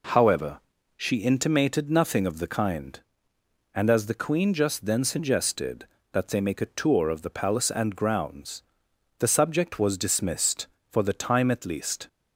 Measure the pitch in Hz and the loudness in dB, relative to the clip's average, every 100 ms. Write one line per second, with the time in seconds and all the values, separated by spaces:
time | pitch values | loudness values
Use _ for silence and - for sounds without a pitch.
0 | - 120 113 82 76 73 _ _ _ _ | 2 4 6 4 -2 -10 _ _ _ _
1 | - 123 113 131 156 151 139 156 147 160 | -4 -2 2 2 2 2 2 0 2 2
2 | 160 113 92 78 85 - 104 80 67 - | 2 0 0 -2 -4 -2 -2 -2 -8 -16
3 | _ _ _ _ _ _ _ 98 107 113 | _ _ _ _ _ _ _ 0 4 4
4 | 104 - - 156 196 165 151 - 95 113 | 2 -6 -2 0 0 0 -2 -2 -2 0
5 | 131 151 139 107 - - 65 62 - _ | 0 -2 0 0 0 -4 -8 -8 -18 _
6 | _ 95 - 104 98 95 117 - 156 113 | _ -4 0 -2 0 -2 -6 -2 2 2
7 | 78 80 85 - 95 107 - - 110 95 | 2 -2 -6 -4 -2 0 -2 -2 -4 -2
8 | 107 107 76 71 - - _ _ _ _ | -2 -2 -4 -10 -14 -16 _ _ _ _
9 | _ _ 120 - 156 156 175 - 101 95 | _ _ 0 2 2 0 -4 0 0 0
10 | - - 92 78 - - - _ _ 117 | -2 0 -2 -2 -2 -4 -10 _ _ 0
11 | 101 - - 123 127 123 90 78 - - | 0 -2 0 2 2 -2 -4 -6 -6 -8
12 | - _ _ | -10 _ _